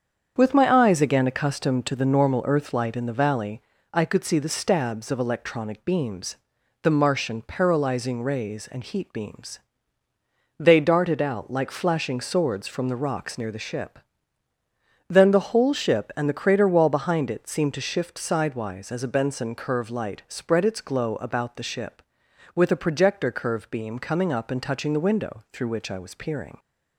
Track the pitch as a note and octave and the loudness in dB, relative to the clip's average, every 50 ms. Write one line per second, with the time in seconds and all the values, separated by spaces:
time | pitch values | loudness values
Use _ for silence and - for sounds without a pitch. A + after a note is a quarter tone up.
0 | _ _ _ _ _ _ _ - B3+ C4 - C#4 C4+ - C4 B3+ A#3+ G#3+ F3+ C#3 | _ _ _ _ _ _ _ 2 2 6 6 4 6 6 6 6 6 6 6 4
1 | D3+ A#2+ C#3 C3+ B2+ C3 - - D3+ C#3+ C#3 - - C#3+ C3 B2+ A#2+ - C3+ B2 | 4 4 4 4 4 2 0 0 -2 -2 -2 -2 -2 0 0 0 0 -4 -2 0
2 | C3 C3+ C3+ C#3 C#3+ C3+ C3 A#2+ - - C#3+ D3 C#3+ - - A#2+ A#2 A#2 A2+ B2 | 2 4 6 6 4 4 2 0 0 2 0 0 0 -2 -2 -2 -2 -2 -4 -4
3 | A#2+ A#2+ A2 A#2 C#3 D3 C#3 A#2+ G#2+ G#2 G#2+ B2 _ _ _ _ _ _ - E3+ | -6 -4 0 0 2 2 2 0 -4 -6 -8 -12 _ _ _ _ _ _ -2 -2
4 | D#3+ - - F#3 - - F3+ D3+ C3+ D#3+ - - - - G3 E3 C3 A#2 A2+ A2 | 0 2 0 -2 0 2 -2 0 0 -2 -6 -4 2 2 2 2 2 -2 -4 -6
5 | A2 - C#3 A#2+ B2+ A#2+ A#2+ - _ - - A#2+ A2 G#2+ G#2 _ _ - F3+ F3+ | -6 -6 -2 -2 0 -2 -2 -4 _ -10 -8 -8 -8 -8 -8 _ _ -2 -2 -2
6 | C#3 A2+ G2 F2+ F#2 - - _ _ _ _ _ _ _ _ _ - E3 D#3 D3 | -2 -4 -6 -8 -10 -12 -12 _ _ _ _ _ _ _ _ _ 0 2 4 4
7 | C#3+ C#3+ C#3 C3+ - - A2 A2+ - - - - F#3 F3+ E3+ D3+ C#3+ C3 B2+ B2 | 4 4 2 0 -4 -6 -6 -8 -8 -12 -4 0 2 2 2 2 0 0 -2 -2
8 | A#2 C3 B2 A#2 A#2 C3+ C#3+ C3 A2+ G2+ G#2+ G#2+ - - - B2+ A#2 - - G3 | -4 -4 -4 -4 -4 -4 -4 -4 -4 -6 -8 -10 -12 -12 -12 -12 -10 -6 -8 -8
9 | - _ - A#2 G#2 - - - - - - - _ _ _ _ _ _ _ _ | -8 _ -10 -10 -10 -10 -12 -16 -16 -16 -18 -18 _ _ _ _ _ _ _ _
10 | _ _ _ _ _ _ _ _ _ _ _ _ D3+ E3+ E3 D#3+ D3 E3 E3 F3 | _ _ _ _ _ _ _ _ _ _ _ _ 6 8 8 8 6 4 2 2
11 | F3+ F3 D#3 C3 D3 C#3+ B2 G#2 - - B2 C3 C3+ - - - - F3+ E3 D#3 | 2 0 0 0 0 -2 -2 -6 -8 -6 -4 -4 -4 -4 -6 -2 0 0 0 0
12 | - - C3 B2 - - - F3+ E3+ C3 G2+ G2 G#2 - - - B2+ B2+ B2+ A#2 | -2 -4 -4 -6 -6 -2 0 0 0 0 -2 -4 -6 -8 -6 -4 -4 -4 -4 -4
13 | D3 C#3 B2 F#2 - - - - A#2 A2 G#2 A2 - - - C#3+ F#2+ - _ - | -4 -4 -6 -6 -8 -10 -10 -8 -8 -8 -8 -8 -10 -8 -6 -8 -8 -8 _ -20
14 | _ _ _ _ _ _ _ _ _ _ _ _ _ _ _ _ _ _ _ _ | _ _ _ _ _ _ _ _ _ _ _ _ _ _ _ _ _ _ _ _
15 | _ _ E3+ F#3+ F#3+ G3 G3 G3 F#3+ - - A#3 B3 C4+ C#4+ - - - B2+ G#2 | _ _ 6 8 8 8 6 4 2 2 2 2 4 4 0 -2 0 0 0 0
16 | G2+ - - - D3 D3 C#3 - - G3+ G3 G3+ G#3 F#3+ F3 E3+ D#3+ D3+ C#3 C#3+ | 0 -6 -6 -2 -2 -2 -2 0 2 2 4 4 4 4 6 6 4 4 2 0
17 | - F3+ E3+ D#3+ C#3 A2 G#2+ - _ - - - D3+ C#3+ C3 C#3 - - - - | 0 0 0 0 -2 -4 -6 -8 _ -8 -2 0 0 0 -2 -4 -8 -4 -4 -4
18 | - - _ - - - - D#3+ D#3 D#3 B2+ B2+ A2 G2 F#2 F#2+ G2 - - A#2+ | -4 -4 _ -12 -4 -2 0 0 0 -2 -2 -4 -6 -6 -8 -10 -10 -10 -8 -6
19 | B2+ B2 - C3+ C#3 C#3+ C3+ - B2+ A2+ A#2 - - - C3 B2 A#2 G#2+ A#2+ A#2+ | -6 0 0 2 0 0 -2 -4 -6 -6 -6 -8 -4 -4 -2 -2 -4 -4 -6 -6
20 | A2+ G#2 F#2 - _ _ - - - - E3 E3+ F#3 A3 G#3+ - _ - C3+ B2+ | -6 -6 -8 -10 _ _ -16 -16 -2 0 2 2 2 0 -2 -4 _ -4 -2 -2
21 | A#2+ A2+ G#2+ - - A#2+ - A#2+ A#2+ A#2+ _ - B2 - - B2+ A2 - _ _ | -2 -2 -4 -6 -6 -4 -4 -4 -4 -4 _ -10 -10 -8 -8 -8 -10 -10 _ _
22 | _ _ _ _ _ _ _ _ - - _ E3+ F3 F3 F#3 - - F3 D3+ C3+ | _ _ _ _ _ _ _ _ -20 -8 _ 2 2 2 2 -2 0 -4 2 4
23 | F#3 G3+ G3 - - B2+ - - - A#2+ A2+ G#2+ - _ - A#2 A2 A2 A2+ B2+ | 2 2 2 0 -4 -4 -4 -4 -4 -4 -4 -4 -6 _ -8 -8 -8 -8 -10 -10
24 | - - D#3 E3+ F#3+ F3+ C#3 A2+ A2+ - C3 B2+ - - C3+ - - D3 D3+ D3+ | -6 -4 -2 0 0 0 -2 -4 -4 -4 -6 -6 -4 -4 -6 -4 -2 -2 -2 0
25 | D#3+ G3 A3 G#3 - - - A2+ - _ - - B2+ A#2 A2+ G#2+ - - G2+ F#2+ | 2 0 0 0 -2 -6 -10 -14 -18 _ -8 -6 -4 -4 -4 -6 -6 -8 -10 -10
26 | F2+ F2+ - _ - D#3+ D#3 C3 F2 - - - _ _ _ _ _ _ _ | -10 -14 -16 _ -8 -8 -6 -6 -8 -12 -16 -20 _ _ _ _ _ _ _